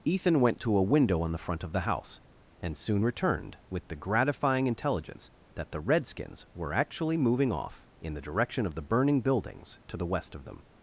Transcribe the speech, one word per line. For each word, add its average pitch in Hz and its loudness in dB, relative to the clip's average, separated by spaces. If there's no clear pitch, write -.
Ethan 170 4
went 120 4
to 110 2
a 98 6
window 101 4
on 82 0
the 82 -2
front 82 -4
of 82 -8
the 95 2
house, - -4
and 80 -4
soon 104 2
returned 117 -2
with 92 -6
the 80 -6
gratifying 131 0
intelligence 120 -4
that - -6
the 80 -4
redskins 120 -2
were 80 -6
actually 156 -2
moving 127 2
off - -6
in 78 -6
the 73 -6
direction 95 0
of 82 -2
the 78 -4
burning 135 2
buildings - -2
to - -8
the 87 -2
west - -4
of 69 -12
them. 52 -16